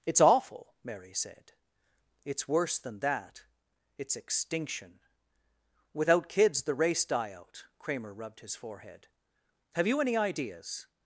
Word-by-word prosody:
"It's - - +5
awful!" - - +5
Mary 100 -6 -12
said. - - -5 0.7
"It's 140 -1 -4
worse 165 +4 +1
than 115 -6 -11
that. 140 +4 -3 0.5
It's - - -2
extinction. 115 - -3 0.9
Without 165 +3 +4
kids 195 -9 +4
the 150 - -1
race 160 +3 +2
die 115 -4 -2
out." 90 -2 -17
Kramer 120 -8 -6
rubbed 110 +1 -13
his - - -7
forehead. - - -15 0.7
"Have 170 +3 +1
you 275 +6 +3
any 245 -5 +1
ideas?" 165 - -4
145 Hz, 130 wpm, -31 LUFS, 110-170 Hz, 0.9 s, It's